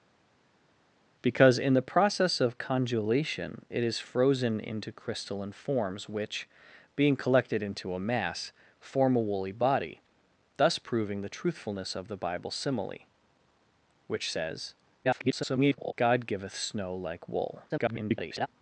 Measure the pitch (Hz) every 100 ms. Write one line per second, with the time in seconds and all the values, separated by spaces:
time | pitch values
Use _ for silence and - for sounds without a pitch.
0 | _ _ _ _ _ _ _ _ _ _
1 | _ _ 127 - 135 120 135 131 - 175
2 | 202 - 180 - 123 - - 131 123 117
3 | 104 127 160 - 85 - - - 117 113
4 | - 127 131 135 120 110 - 110 107 -
5 | - 110 - 101 101 - - 135 98 98
6 | - 104 107 - - _ - - _ -
7 | 147 135 135 127 - 113 101 101 95 92
8 | 101 120 90 85 - _ _ _ - 135
9 | 131 123 107 98 95 107 123 131 85 -
10 | _ _ _ _ _ - 156 - - 120
11 | 101 101 98 - 175 - - 98 92 95
12 | 95 98 87 87 92 - 147 123 98 90
13 | _ _ _ _ _ _ _ _ _ _
14 | - 110 - - 80 - - - _ _
15 | 123 127 127 - - 131 143 - - -
16 | 120 123 117 101 98 - - 110 92 92
17 | 90 87 - 87 - - - 151 117 117
18 | 107 - 85 - - _